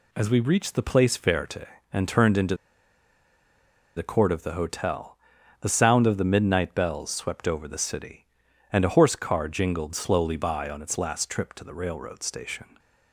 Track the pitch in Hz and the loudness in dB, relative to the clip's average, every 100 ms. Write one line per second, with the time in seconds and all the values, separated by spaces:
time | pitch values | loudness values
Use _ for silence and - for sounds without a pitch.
0 | _ - 107 123 120 190 - - - 131 | _ -4 2 2 4 0 0 -4 2 4
1 | 127 - - 80 71 - - - _ 98 | 4 2 0 0 -4 -12 -14 -20 _ -2
2 | 95 - 113 98 92 95 _ _ _ _ | 0 4 6 6 2 -2 _ _ _ _
3 | _ _ _ _ _ _ _ _ _ 85 | _ _ _ _ _ _ _ _ _ -10
4 | - - 98 82 85 82 85 - 90 73 | -2 2 2 2 -4 -4 -6 -4 -4 -6
5 | - _ _ _ _ _ 104 - 117 123 | -10 _ _ _ _ _ -4 4 6 6
6 | 117 101 92 101 101 92 85 - 87 73 | 4 2 2 4 4 2 0 -2 -2 -4
7 | - - - 80 87 78 76 76 - 73 | -8 -8 -8 -6 -4 -4 -8 -8 -8 -8
8 | - - _ _ _ _ _ 101 92 - | -12 -20 _ _ _ _ _ 0 4 6
9 | 151 - - 82 78 - 92 85 76 85 | 4 2 -4 -4 -4 -2 -2 -2 -6 -8
10 | - 92 82 80 85 78 73 73 76 - | 0 2 2 -2 -4 -4 -6 -10 -8 -6
11 | 85 - - - - - 95 85 90 69 | -6 -6 -6 -6 -8 -12 -16 -8 -6 -6
12 | 64 - - - - - - _ _ _ | -12 -10 -10 -10 -12 -14 -16 _ _ _
13 | _ | _